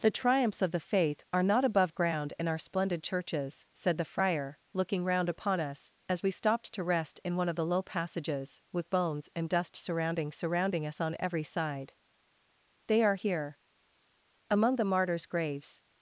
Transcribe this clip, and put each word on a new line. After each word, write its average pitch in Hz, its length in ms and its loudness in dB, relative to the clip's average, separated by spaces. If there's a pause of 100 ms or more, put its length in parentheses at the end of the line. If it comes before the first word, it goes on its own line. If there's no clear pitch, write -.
'The 220 80 4
Triumphs 247 540 2
of 170 80 0
the 170 80 -2
Faith 165 520 0
are 180 120 2
not 208 200 4
above 196 300 2
ground 160 460 0
in 170 80 0
our 160 100 0
splendid 185 460 -2
churches,' 156 680 -4
said 165 280 0
the 165 120 -4
friar, 156 460 0 (160)
looking 185 320 0
round 180 240 2
upon 185 300 0
us, 143 320 -6 (180)
as 180 140 0
we 196 80 2
stopped - 420 0
to 185 100 -4
rest 170 400 0
in 175 120 0
one 180 120 2
of 170 80 0
the 160 100 0
low 175 180 2
passages, 151 800 -4 (100)
with 175 160 -2
bones 165 460 0
and 165 120 -2
dust 175 280 0
surrounding 165 560 -2
surrounding 175 560 0
us 151 120 -8
on 160 200 -2
every 170 240 -2
side. 147 500 -4 (920)
'They 220 160 4
are 202 120 4
here! 170 460 -2 (920)
Among 220 280 4
the 233 80 2
Martyrs' 185 420 2
Graves! 151 560 -4 (200)